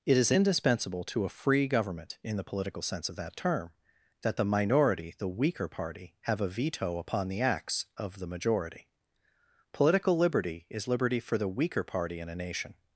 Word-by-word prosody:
It 135 - +5
is 125 -2 +6
indispensable 125 - +4
to 105 +3 -1
a - - -3
"free 140 0 +3
government," 100 - -1
(in 110 -2 -4
the 100 - -3
political 100 -1 -5
sense - - -2
of - - -9
that - - -8
term,) 85 0 -1 0.5
that - - -1
the - - +2
minority, 100 - +3
the 100 - -3
weaker 130 - 0
party, 90 -2 -9
have 110 -2 +2
a 100 - +1
veto 95 - -2
upon 95 +2 -2
the 95 +5 -4
acts 130 -5 +1
of 100 -1 -7
the 90 - -7
majority. 90 -1 -2 0.8
Political 180 +5 +5
liberty 90 - +1
is 110 0 -6
liberty 125 0 +2
for 115 -1 -1
the 105 - 0
weaker 145 - 0
party 85 -2 -4
in 85 0 -8
a 85 - -8
nation. 90 0 -5
100 Hz, 185 wpm, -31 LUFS, 90-130 Hz, 0.8 s, is